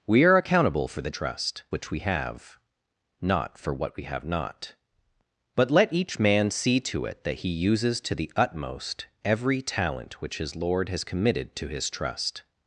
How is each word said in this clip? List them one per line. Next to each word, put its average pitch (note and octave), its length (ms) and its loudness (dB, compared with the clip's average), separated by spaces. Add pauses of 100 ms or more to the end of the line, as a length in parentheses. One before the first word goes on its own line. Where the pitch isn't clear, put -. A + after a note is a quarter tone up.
We A#2 160 8
are F#3 140 8
accountable A#2+ 520 4
for - 140 -6
the C2 80 -4
trust - 600 -8
which - 220 -6
we D2+ 80 -4
have, C2+ 580 -4 (640)
not F2 380 0
for D2 160 -4
what C2+ 220 -4
we - 80 -10
have C2+ 200 -6
not. D#2 500 -6 (840)
But B2+ 160 2
let - 200 6
each F3+ 280 -2
man G#2 300 6
see B2+ 320 2
to C2 240 -4
it - 180 -8
that D2+ 160 -4
he F#2 100 -2
uses G#2+ 520 2
to - 140 -4
the D#2+ 200 -4
utmost D2 720 -4 (160)
every B2 380 0
talent D2+ 600 -4
which - 160 -8
his D2 180 -6
Lord F2+ 320 0
has F2+ 160 -4
committed F2+ 520 -2
to D2 120 -8
his C#2 220 -6
trust. - 540 -8 (220)